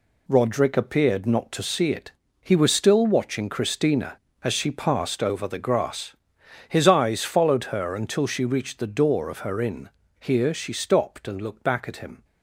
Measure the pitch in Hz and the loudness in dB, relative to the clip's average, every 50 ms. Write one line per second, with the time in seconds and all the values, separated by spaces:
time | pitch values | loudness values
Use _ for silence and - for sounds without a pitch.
0 | _ _ _ _ _ - 135 127 120 113 110 135 139 139 - 127 117 - - 147 | _ _ _ _ _ 2 4 4 4 4 2 0 0 2 2 -2 -4 0 -2 0
1 | 151 127 98 98 95 117 117 113 - _ - - 95 - - - 175 156 123 - | 2 2 0 0 0 0 0 0 -2 _ -10 -8 -6 -6 -2 -2 -2 -2 -2 -6
2 | _ - _ _ _ _ _ _ _ - 185 165 151 143 - - - 202 208 220 | _ -18 _ _ _ _ _ _ _ 2 4 4 4 4 2 4 4 6 6 6
3 | 233 220 196 131 107 - - - 104 101 - - 113 - - - - 156 151 127 | 4 4 2 0 0 -2 -6 -6 -6 -4 -4 -4 -4 -4 -2 0 0 2 2 0
4 | 85 - - _ _ _ _ _ - 127 120 - - 151 147 - - 160 143 101 | -2 -4 -12 _ _ _ _ _ -4 -4 -2 -2 -4 -4 -6 -2 -2 0 0 0
5 | - - - - 117 101 101 92 101 95 98 92 87 123 123 113 82 69 - - | -2 -4 -4 -4 -2 -2 -2 -4 -6 -8 -8 -6 -2 -2 0 0 0 -4 -6 -12
6 | - - _ _ _ _ _ _ _ - - - - _ - 160 147 180 185 156 | -14 -14 _ _ _ _ _ _ _ -20 -20 -20 -12 _ 0 4 6 6 6 6
7 | 123 113 113 - - - - 175 165 156 139 127 113 - - 104 90 87 92 104 | 4 2 0 -2 -4 0 2 2 4 4 4 2 0 -4 -4 -4 -4 -4 -4 -4
8 | 113 - - 160 143 135 - - 127 120 135 135 - - - - 123 104 104 143 | -6 -4 -2 -2 -2 -2 -2 -4 -2 -2 -2 -4 -4 -6 -8 -8 -8 -6 0 2
9 | 147 151 131 90 76 82 - - - 104 95 107 120 117 82 65 69 - _ _ | 2 2 2 0 -2 -4 -8 -8 -6 -4 -4 -2 -2 -4 -4 -8 -12 -18 _ _
10 | _ _ _ _ - - 131 117 120 151 165 - - - 117 - - - 196 165 | _ _ _ _ -4 0 0 2 2 0 -2 -4 -8 -8 -8 -8 0 2 2 2
11 | - - _ - - 110 101 95 104 110 - _ _ 135 127 120 - - - - | 2 0 _ -14 -10 -10 -8 -8 -8 -10 -12 _ _ -2 -2 -2 -4 -10 -12 -12
12 | - 73 60 - _ _ _ _ | -14 -16 -16 -20 _ _ _ _